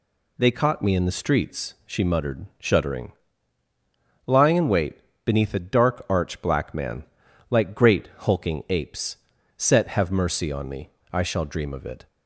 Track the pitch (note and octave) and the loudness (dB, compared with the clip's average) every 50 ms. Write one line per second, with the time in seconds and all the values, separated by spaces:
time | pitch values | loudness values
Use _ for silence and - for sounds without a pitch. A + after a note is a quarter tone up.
0 | _ _ _ _ _ _ _ - B2 B2 A#2+ - D3 D3+ - - - G2+ F#2+ F2+ | _ _ _ _ _ _ _ 2 2 2 2 2 0 0 0 0 0 2 2 2
1 | F2+ F2+ - - - - C#3+ A#2+ D2+ - - - - - - _ _ - - - | 2 0 -2 -4 -2 0 2 2 0 -2 -8 -12 -12 -12 -14 _ _ -10 -4 -2
2 | G2 F2+ E2+ E2 C#2+ C#2+ C2+ C2+ F#2 - _ _ - - - E2 C#2 C#2+ C2+ B1 | 0 2 0 0 -2 -4 -8 -8 -14 -18 _ _ -4 0 0 0 0 0 -6 -6
3 | A#1+ - _ _ _ _ _ _ _ _ _ _ _ _ _ _ _ _ _ _ | -8 -12 _ _ _ _ _ _ _ _ _ _ _ _ _ _ _ _ _ _
4 | _ _ _ _ _ - B2+ C3 C#3+ D#3 E3 F3 E3+ C3 G2 F2 D#2 C#2+ - _ | _ _ _ _ _ 2 4 4 6 6 4 2 2 2 2 2 0 -2 -8 _
5 | _ _ _ _ _ - G#2 A2 A2 - - F#2+ F2 F#2+ - A#2+ A#2+ B2+ B2 - | _ _ _ _ _ 0 2 2 2 2 -2 -6 -6 0 2 4 4 4 2 -4
6 | - - F#2+ F2+ E2 - - - - F2 D#2 D2 D2 - - D#2+ C#2 A#1+ A1+ B1+ | -4 0 0 0 0 -2 -8 -6 -2 0 0 0 -2 -4 -6 -6 -6 -6 -8 -10
7 | - _ _ _ _ _ _ _ _ _ B2 A#2 G#2 E2+ G#2 - B2 A#2 G2+ E2 | -14 _ _ _ _ _ _ _ _ _ 0 0 0 0 0 4 6 6 6 4
8 | - - - - - - G2 - - F2 D#2+ C#2+ - - F#2 E2 C#2+ - - - | -2 -10 -20 -4 0 0 0 0 0 -4 -4 -4 -4 -2 -2 -2 -2 -4 -10 -10
9 | - - - _ _ _ _ _ _ _ _ _ - - C3 A#2 G#2+ - - G#2 | -10 -10 -12 _ _ _ _ _ _ _ _ _ 0 2 2 2 2 0 -2 -2
10 | F#2+ E2+ F#2+ F#2+ F2+ E2+ - - F2 D2+ C#2 C#2 C#2 C2+ C#2 C2+ D2+ _ _ _ | -2 0 0 0 0 0 -2 -4 -4 -4 -6 -6 -8 -8 -10 -10 -12 _ _ _
11 | _ _ - F2+ F2+ - - F#2+ D#2+ D2+ - D#2+ D2 C#2+ C#2 C2+ - B1 B1 - | _ _ -4 -4 -4 -2 -2 -4 -4 -4 -4 -4 -4 -4 -6 -8 -10 -12 -12 -12
12 | - _ _ _ _ | -18 _ _ _ _